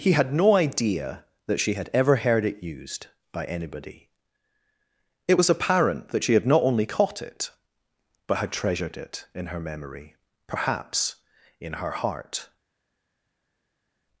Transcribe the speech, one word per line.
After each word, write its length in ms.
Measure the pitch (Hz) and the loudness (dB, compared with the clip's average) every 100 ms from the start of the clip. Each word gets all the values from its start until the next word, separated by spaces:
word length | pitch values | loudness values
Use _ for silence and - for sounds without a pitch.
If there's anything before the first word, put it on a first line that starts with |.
He 120 | 196 | 4
had 200 | 151 131 | 4 2
no 220 | 147 202 | 4 6
idea 680 | 196 151 - 113 87 67 78 _ _ | 6 2 0 0 0 -4 -8 _ _
that 140 | - 101 | -4 -2
she 160 | - | 0
had 160 | 98 92 | -2 0
ever 220 | 123 131 | 2 4
heard 280 | 131 127 113 | 4 4 2
it 200 | 104 104 | 0 -4
used 420 | 87 69 67 - - _ _ | -10 -10 -12 -14 -14 _ _
by 140 | 85 | -8
anybody. 640 | 76 87 82 69 - - _ _ _ _ _ _ _ _ _ _ _ _ - | -6 -6 -6 -10 -12 -18 _ _ _ _ _ _ _ _ _ _ _ _ 2
It 100 | |
was 140 | - - | 4 4
apparent 600 | 170 - 185 123 69 - | 2 2 2 2 0 -4
that 120 | 110 | -2
she 120 | - | 4
had 120 | 110 120 | 4 6
not 160 | 156 | 4
only 220 | 127 117 | 4 2
caught 400 | 107 - 202 - | 0 2 0 0
it, 260 | - _ - _ _ _ _ _ _ _ - | -14 _ -12 _ _ _ _ _ _ _ -4
but 100 | 98 | -2
had 160 | 104 | -2
treasured 460 | - 104 87 82 - | -2 -2 -2 -4 -8
it 260 | 71 - - | -14 -14 -14
in 140 | - 87 | -12 -8
her 140 | 87 | -8
memory, 540 | 80 76 71 71 76 _ _ _ - | -8 -10 -10 -14 -16 _ _ _ -10
perhaps 680 | - - 120 - - - - _ _ _ _ | -4 -4 -4 -6 -6 -6 -8 _ _ _ _
in 120 | 80 80 | -12 -6
her 120 | 87 | -6
heart. 580 | - 113 73 - - - _ _ _ _ _ _ _ _ _ _ _ _ _ _ _ _ _ | -4 -6 -6 -10 -12 -12 _ _ _ _ _ _ _ _ _ _ _ _ _ _ _ _ _